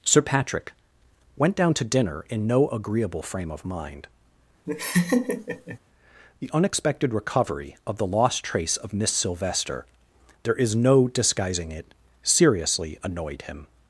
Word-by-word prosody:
Sir 150 Hz, -, +8 dB
Patrick 135 Hz, -2 st, -2 dB, 0.6 s
went 155 Hz, +8 st, +2 dB
down 175 Hz, -4 st, +4 dB
to -, -, 0 dB
dinner 110 Hz, -, -1 dB
in 110 Hz, -3 st, -3 dB
no 130 Hz, +5 st, +4 dB
agreeable 110 Hz, -3 st, -3 dB
frame 90 Hz, -4 st, -7 dB
of 75 Hz, -, -13 dB
mind. 75 Hz, -6 st, -10 dB, 2.3 s
The -, -, -9 dB
unexpected 150 Hz, -, +1 dB
recovery 70 Hz, -9 st, -2 dB
of -, -, -6 dB
the -, -, -1 dB
lost -, -, +2 dB
trace 80 Hz, -1 st, -1 dB
of 105 Hz, -, -14 dB
Miss 105 Hz, +2 st, +1 dB
Silvester 90 Hz, 0 st, -1 dB, 0.6 s
there 115 Hz, -, +2 dB
is 115 Hz, -4 st, 0 dB
no 130 Hz, +2 st, +6 dB
disguising 90 Hz, -9 st, 0 dB
it 80 Hz, +2 st, -14 dB, 0.3 s
seriously 80 Hz, -1 st, +4 dB
annoyed 80 Hz, -6 st, -7 dB
him. -, -, -13 dB
105 Hz, 130 wpm, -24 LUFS, 85-130 Hz, 2.3 s, Sir